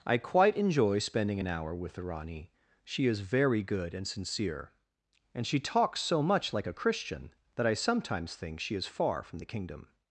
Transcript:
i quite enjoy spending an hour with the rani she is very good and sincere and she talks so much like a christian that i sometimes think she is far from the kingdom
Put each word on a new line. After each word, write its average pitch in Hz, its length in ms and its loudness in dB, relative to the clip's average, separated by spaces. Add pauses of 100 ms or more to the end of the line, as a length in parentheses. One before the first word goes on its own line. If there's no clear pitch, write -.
i 120 120 4
quite 185 380 6
enjoy 143 440 4
spending 104 400 0
an 92 100 -2
hour 82 280 -4
with 87 180 -6
the 92 80 -8
rani 82 500 -8 (320)
she - 220 -2
is 110 140 2
very 123 420 2
good 95 320 -2
and 95 140 -6
sincere 90 640 -4 (640)
and 117 120 -4
she 143 140 0
talks - 400 0
so 160 220 0
much 175 320 0
like 101 140 -2
a 90 60 -4
christian 82 640 -4 (220)
that 120 100 2
i 110 80 4
sometimes 107 640 -2
think 80 240 -8
she - 160 -4
is 92 100 -2
far 107 380 -2
from - 160 -12
the 85 60 -10
kingdom 85 440 -8 (220)